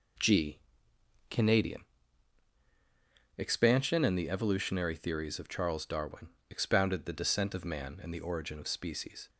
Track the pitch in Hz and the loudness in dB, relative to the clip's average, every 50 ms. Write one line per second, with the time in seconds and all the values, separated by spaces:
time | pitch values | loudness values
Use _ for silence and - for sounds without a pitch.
0 | _ _ _ - - 113 104 87 78 76 73 - _ _ _ _ _ _ _ _ | _ _ _ -2 4 4 4 4 4 0 -8 -12 _ _ _ _ _ _ _ _
1 | _ _ _ _ _ _ - - 110 107 113 113 98 85 - - - _ _ _ | _ _ _ _ _ _ 0 2 4 6 6 4 4 0 -6 -10 -14 _ _ _
2 | _ _ _ _ _ _ _ _ _ _ _ _ _ _ _ _ _ _ _ _ | _ _ _ _ _ _ _ _ _ _ _ _ _ _ _ _ _ _ _ _
3 | _ _ _ _ _ _ _ - 92 - - - - 117 123 135 135 - 170 165 | _ _ _ _ _ _ _ -8 -4 -4 2 4 6 6 6 4 2 2 2 2
4 | 151 104 90 90 85 73 92 95 113 104 98 95 - - 98 92 87 85 82 - | 2 2 2 0 0 0 -2 0 2 2 2 0 0 -2 -2 0 0 -2 -2 -2
5 | - 87 80 78 80 76 - - 82 - - - 90 85 82 78 - _ 80 76 | -2 -2 -2 -2 -4 -4 -6 -8 -8 -8 -4 -2 -2 0 -2 -2 -4 _ -4 -4
6 | 76 71 - - - - _ _ _ _ - - - - - 98 95 95 92 82 | -4 -6 -8 -14 -16 -18 _ _ _ _ -6 -6 0 4 4 4 6 4 2 0
7 | 80 87 80 - - - - - 98 101 - 92 - 87 80 71 69 69 76 95 | -2 -6 -4 -2 -2 0 2 0 0 0 -2 -4 -4 -4 -4 -4 -6 -8 -10 -10
8 | - 85 82 82 76 85 87 82 80 - 76 76 76 - - - - 82 78 - | -8 -8 -8 -6 -4 -4 -4 -4 -4 -6 -8 -8 -6 -6 -6 -4 -6 -6 -6 -6
9 | - - - - - - _ | -10 -10 -12 -16 -18 -18 _